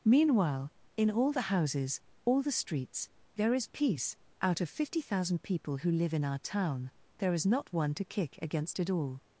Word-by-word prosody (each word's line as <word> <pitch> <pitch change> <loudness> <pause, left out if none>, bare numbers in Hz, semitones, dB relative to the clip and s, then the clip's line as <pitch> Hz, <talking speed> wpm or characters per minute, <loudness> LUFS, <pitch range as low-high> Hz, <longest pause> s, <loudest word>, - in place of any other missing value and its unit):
Meanwhile 215 - +5 0.3
in 215 0 +4
all 250 +6 +3
the 285 -3 0
houses, 145 - 0 0.2
all 255 +3 +5
the 290 +1 -1
streets, 150 - -2 0.3
there 215 +3 +3
is 255 -3 +1
peace; 220 - 0 0.2
out 180 -3 +3
of 175 - -1
fifty 305 - -2
thousand 185 - -1
people 160 -7 -2
who 170 +5 0
live 165 -1 +1
in 155 -2 +1
our 140 -1 -1
town 140 -9 -2 0.3
there 185 -3 +2
is 170 0 +1
not 240 +6 +2
one 155 -4 +1
to 175 - -3
kick 185 -5 -4
against 160 +2 -2
it 180 +1 0
all. 140 -8 -1
180 Hz, 190 wpm, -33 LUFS, 150-220 Hz, 0.3 s, Meanwhile